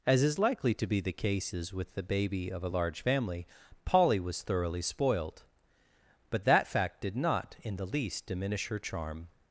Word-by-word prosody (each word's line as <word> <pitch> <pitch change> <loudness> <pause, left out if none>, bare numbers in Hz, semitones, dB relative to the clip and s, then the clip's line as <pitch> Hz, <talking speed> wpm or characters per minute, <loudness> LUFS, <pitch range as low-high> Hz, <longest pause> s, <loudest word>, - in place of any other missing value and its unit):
As 130 0 +7
is 150 +3 +3
likely 215 - +3
to - - -2
be 105 -2 +2
the 95 -1 -2
cases 95 -2 -2
with 95 -1 -6
the 95 - -4
baby 100 -1 -1
of 90 -1 -7
a 90 - -2
large 85 -2 -2
family, 110 -10 0 0.4
Polly 180 - +6
was 90 -1 -4
thoroughly 90 -3 -1
spoiled, - - 0 0.8
but - - -3
that - - +7
fact - - -1
did - - -4
not - - 0
in 105 -4 -5
the 95 -1 -5
least 115 -1 -3
diminish 100 +2 -2
her 105 -2 -3
charm. 80 -3 -7
95 Hz, 185 wpm, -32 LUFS, 90-110 Hz, 0.8 s, As